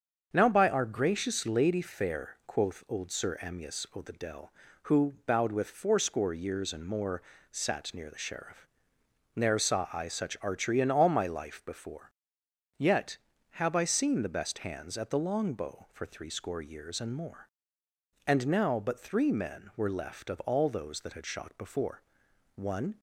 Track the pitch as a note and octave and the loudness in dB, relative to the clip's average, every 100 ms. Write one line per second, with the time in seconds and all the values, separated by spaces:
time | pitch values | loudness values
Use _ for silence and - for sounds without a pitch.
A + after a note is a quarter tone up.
0 | _ _ _ - A#3 G3+ F#3+ C3 A#2 G2+ | _ _ _ 4 6 8 6 4 0 2
1 | D3 G3+ B3+ - A2+ A2+ D3+ F3+ F3 - | 2 2 -2 -2 2 4 4 2 -4 -2
2 | F#2 D#2 C2 - - - G2+ - - G#2+ | -2 -2 -6 -14 -4 0 0 0 -6 -6
3 | F#2 - G2+ D#2+ F2+ F2 D2 - - G2+ | -4 -2 -2 -4 -8 -8 -8 -10 -10 -10
4 | - - E2+ D2 D2+ _ - - - D3 | -12 -10 -10 -10 -16 _ -20 -20 4 4
5 | C#3+ C#3 - A#2 A#2 G#2 G2+ - G3 G#3+ | 4 -2 2 4 4 2 -2 -2 2 2
6 | - B2 G2 E2 F#2+ F#2+ F#2+ D#2+ E2+ G#2+ | 2 2 0 0 -2 -2 -4 -6 -4 -2
7 | G2+ F2+ - - _ - - D2 - F#2 | -2 -4 -8 -20 _ -6 -4 -4 -6 -10
8 | D#2 - - - - - - _ _ _ | -12 -8 -8 -8 -12 -18 -20 _ _ _
9 | _ _ _ - A2+ A2 - G2 E2+ E2+ | _ _ _ 0 2 4 2 0 0 -6
10 | E2 - F2+ - G2+ F#2 - A#2+ C3 C3+ | -6 -6 -6 -4 -4 -2 2 4 4 6
11 | F3 C#3 F#2 D#2+ D2+ - - D#2+ D#2+ D2+ | 6 6 0 -4 -8 -12 -12 -12 -12 -14
12 | - _ _ _ _ _ _ _ D3 E3+ | -18 _ _ _ _ _ _ _ 2 2
13 | - - _ _ _ - E3 E3+ E3+ - | 0 -16 _ _ _ -4 0 2 2 2
14 | C#4+ A3+ G2+ E2 - - G2 C#2 D#2 - | 2 2 0 -2 -4 -6 -6 -8 -8 -8
15 | A2 C#3+ E3+ G#3 G#3 A#2 D2 - - - | -2 0 0 0 -2 -2 -6 -8 -20 -10
16 | - - D#2+ - - E2+ D2 D2+ D#2 E2+ | -10 -10 -10 -8 -6 -6 -6 -12 -8 -6
17 | A#2 B2+ - - - _ _ _ _ _ | -6 -6 -8 -12 -20 _ _ _ _ _
18 | _ _ - C#3 B2+ F#3+ F#3 A#2+ G#2 B2 | _ _ 2 2 4 4 4 2 0 -4
19 | - G#3 D4 C3+ E2 - - - G#2 F#2 | -2 2 2 2 -2 -6 -12 -2 0 0
20 | C#2+ - - F2+ - C3 D3+ G#2+ D2+ D2+ | -4 -10 -8 -6 0 2 2 0 -6 -8
21 | E2+ D#2 - - - - G2 - A2 - | -10 -10 -8 -8 -10 -12 -6 -2 -2 -4
22 | _ _ _ _ _ - G2 F#2+ D#3 G#3+ | _ _ _ _ _ -6 -4 -2 -4 -4